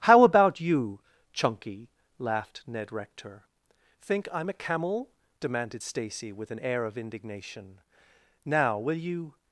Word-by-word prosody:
"How 235 +2 +12
about 200 -6 +8
you, 135 -12 0 0.3
Chunky?" 110 +1 -3 0.3
laughed 110 -3 -4
Ned 110 -3 -8
Rector. 100 -1 -11 0.6
"Think 200 0 -2
I'm 165 +4 -3
a 195 - -7
camel?" 175 +10 -2 0.3
demanded 120 -5 -4
Stacy, 110 +2 -6
with 110 +3 -10
an 110 - -9
air 125 -2 -1
of 110 +2 -7
indignation. 105 -3 -11 0.7
"Now, 145 -8 +3
will 155 +9 -2
you 170 -3 -6
120 Hz, 130 wpm, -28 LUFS, 110-165 Hz, 0.7 s, How